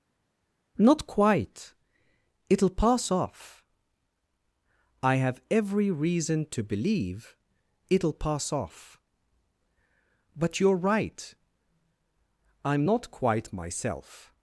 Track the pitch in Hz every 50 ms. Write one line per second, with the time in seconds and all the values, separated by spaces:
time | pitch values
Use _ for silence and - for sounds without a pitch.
0 | _ _ _ _ _ _ _ _ _ _ _ _ _ _ _ - 202 247 302 302
1 | - - - 214 202 214 208 147 95 - _ - - - _ _ _ _ _ _
2 | _ _ _ _ _ _ _ _ _ _ 190 196 202 180 185 - 208 226 254 233
3 | - - 185 180 135 - - - - - - - _ _ _ _ _ _ _ _
4 | _ _ _ _ _ _ _ _ _ _ _ _ _ _ _ _ _ _ _ _
5 | - 131 131 135 131 127 127 - _ _ - 220 214 196 196 208 208 202 185 139
6 | 151 170 175 175 151 147 160 156 151 _ - - 110 104 104 101 123 196 220 170
7 | 101 90 90 110 - - - _ _ _ _ _ _ _ _ _ _ _ 185 185
8 | 180 156 143 _ - 156 151 143 - - 160 139 101 80 - - - - - _
9 | _ _ _ _ _ _ _ _ _ _ _ _ _ _ _ _ _ _ _ _
10 | _ _ _ _ _ _ _ 147 165 170 - - 196 190 190 175 170 196 214 214
11 | 123 82 _ - - - - _ _ _ _ _ _ _ _ _ _ _ _ _
12 | _ _ _ _ _ _ _ _ _ _ _ _ - 143 143 143 147 170 220 247
13 | - - - - 131 120 110 110 - - - 92 85 87 - - - 117 85 69
14 | - - - - - - _ _